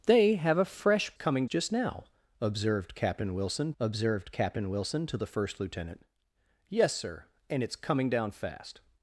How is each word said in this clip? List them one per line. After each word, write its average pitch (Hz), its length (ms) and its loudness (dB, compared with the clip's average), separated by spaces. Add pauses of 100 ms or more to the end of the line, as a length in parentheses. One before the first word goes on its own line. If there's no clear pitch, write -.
"They 220 300 6
have 160 220 2
a 190 80 4
fresh - 480 2
coming 131 340 0
just 165 260 -2
now," 226 340 -2 (360)
observed 107 540 -2
Captain 98 400 -2
Wilson 147 440 -2
observed 107 520 0
Captain 110 380 -2
Wilson 151 380 -2
to 120 100 -6
the 104 80 -2
first - 340 -4
lieutenant. 85 440 -8 (640)
"Yes, 202 280 2
sir, 82 300 -10 (240)
and 131 140 0
it's - 120 -6
coming 131 340 0
down 113 220 0
fast." - 480 -10 (220)